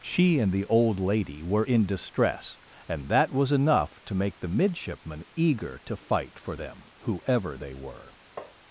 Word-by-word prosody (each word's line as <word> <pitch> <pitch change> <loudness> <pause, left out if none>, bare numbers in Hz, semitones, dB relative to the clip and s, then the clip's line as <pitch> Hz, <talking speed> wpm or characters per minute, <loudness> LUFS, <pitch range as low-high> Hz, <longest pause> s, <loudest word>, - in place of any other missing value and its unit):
She 180 -4 +4
and 105 -6 +2
the 95 +1 0
old 115 -2 +3
lady 95 -6 -1
were 105 +5 +2
in 115 -2 +3
distress, 95 -1 -1 0.3
and 70 -4 -5
that - - +4
was 135 +1 +2
enough 145 +2 +3
to 100 - -6
make 95 -2 -1
the - - -6
midshipmen 90 - -2
eager 145 - 0
to - - -6
fight - - -3
for - - -7
them, - - -11
whoever 90 - -1
they 65 0 -10
were. 65 0 -14
100 Hz, 165 wpm, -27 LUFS, 85-130 Hz, 0.3 s, She